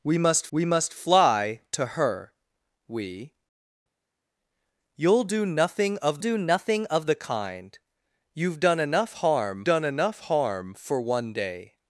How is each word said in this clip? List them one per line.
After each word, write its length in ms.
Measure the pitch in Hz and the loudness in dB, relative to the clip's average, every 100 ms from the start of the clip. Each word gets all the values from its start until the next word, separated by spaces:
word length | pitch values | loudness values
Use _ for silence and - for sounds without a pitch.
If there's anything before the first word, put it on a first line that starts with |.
We 140 | 143 165 | 0 2
must 300 | 170 160 - | 2 2 -2
we 140 | 156 | -2
must 300 | 170 165 - | 2 0 0
fly 640 | - - 185 160 107 104 113 _ | -8 4 6 6 4 0 -6 _
to 120 | - 123 165 | -6 -4 0
her. 340 | 135 92 98 _ _ _ _ _ _ | -2 -2 -10 _ _ _ _ _ _
We" 460 | 113 98 92 143 _ _ _ _ _ _ _ _ _ _ _ _ _ _ _ _ - | -6 -6 -8 -14 _ _ _ _ _ _ _ _ _ _ _ _ _ _ _ _ -2
"You'll 280 | 165 226 | 2 2
do 200 | 196 214 | 2 -2
nothing 540 | 202 156 170 - 202 202 | 0 0 0 0 -2 0
of 220 | 147 147 | -2 -2
do 180 | 226 226 | -4 -2
nothing 500 | 165 180 - 214 220 | 0 0 0 -4 0
of 200 | 156 156 | -2 0
the 80 | 151 | -4
kind; 600 | - 113 98 92 95 - _ _ _ _ _ | -2 -4 -4 -10 -16 -20 _ _ _ _ _
you've 260 | 151 180 156 | -4 -4 2
done 180 | 175 165 | 2 2
enough 360 | 147 165 226 | 2 0 -2
harm 520 | - 165 143 104 98 | -2 0 0 -2 -4
done 180 | 101 160 | 0 0
enough 380 | 151 139 190 214 | 0 0 -2 -4
harm 540 | - 151 123 92 92 | -2 0 0 -4 -8
for 260 | 95 - 139 | -14 -4 0
one 320 | 117 123 117 | 4 2 0
day. 420 | 110 98 90 90 _ | -4 -4 -6 -14 _